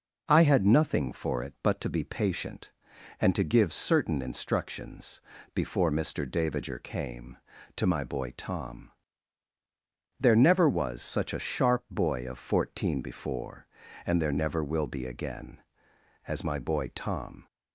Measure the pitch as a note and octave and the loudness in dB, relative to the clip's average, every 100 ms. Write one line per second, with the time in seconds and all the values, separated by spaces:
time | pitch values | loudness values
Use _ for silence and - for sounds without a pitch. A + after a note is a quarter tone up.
0 | _ _ - D#3 D3+ C3+ G2 B2+ D#3 - | _ _ 4 6 6 6 8 6 6 0
1 | C2 - D#2 B1+ C2 _ G#2+ G2 E2+ D#2+ | -2 -4 -2 -2 -4 _ 0 0 -2 -2
2 | D2+ - G#2 F2+ - A1 - _ _ - | -4 -2 -2 -2 -8 -12 -18 _ _ -20
3 | - - G#2+ F#2+ E2 A#2 F#2 - - D#3+ | -20 0 2 2 2 4 4 0 0 2
4 | - D2 B1+ - - G2+ - - A1 A1 | 2 -2 -2 -8 -2 -2 -2 -12 -12 -12
5 | - - _ - - - D#2+ G2 E2+ D2+ | -14 -18 _ -20 -6 -4 -2 0 2 2
6 | D#2 - C#2+ F2 D#2+ D2 - B1 - F#2+ | -2 -4 -2 0 0 -2 -4 -10 -6 -6
7 | C2+ A#1+ A#1+ C2 _ - - - G2 D#2+ | -6 -8 -12 -16 _ -20 -16 -2 0 0
8 | C2 C#2 B1+ - - F2 A#1+ A#1 B1+ _ | -2 -4 -4 -8 -6 -6 -6 -12 -18 _
9 | _ _ _ _ _ _ _ _ _ _ | _ _ _ _ _ _ _ _ _ _
10 | _ _ B2 A2+ D3 F#3 D#3+ F2 C2 A#1+ | _ _ 6 8 6 6 4 2 -2 -4
11 | - A2 F#2 D2 - - B2 B2 _ F2+ | -4 -4 -2 -4 -6 -2 0 0 _ -2
12 | E2+ C2 B1 C2 - F#2+ - - F#2 C#2+ | 0 0 -6 -10 0 0 0 -2 -2 -2
13 | A#1 - D2+ B1+ G#1+ C#2+ _ _ - - | -4 -8 -6 -6 -6 -14 _ _ -20 -12
14 | - F2+ D2+ D2+ D#2 D#2+ D2 D#2+ C#2+ C2+ | -2 0 2 0 0 -2 -2 -2 -2 -4
15 | B1+ B1+ D2 A1+ B1 - _ _ _ _ | -8 -6 -8 -8 -12 -16 _ _ _ _
16 | _ _ - D2+ D#2+ D2 C2 D2+ C2 - | _ _ -8 -4 -2 -4 -2 -2 -2 -6
17 | - E2 G#1+ G1+ - _ _ | -4 -4 -6 -14 -20 _ _